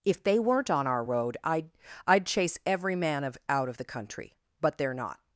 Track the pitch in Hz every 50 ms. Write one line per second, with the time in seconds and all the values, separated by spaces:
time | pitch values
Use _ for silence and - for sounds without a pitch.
0 | _ 202 180 - _ 202 202 233 220 233 254 262 262 - 175 143 139 131 127 120
1 | 117 120 123 120 117 120 120 - - 156 160 160 160 160 _ _ - - - -
2 | - - 190 202 185 - - 208 180 165 - - _ 175 190 180 180 190 185 180
3 | 175 156 147 143 143 135 123 - _ - 143 139 131 127 120 - 123 - - 123
4 | 104 107 - - - - _ _ _ _ _ _ - 151 - - 143 131 127 127
5 | 120 90 64 _ _ _ _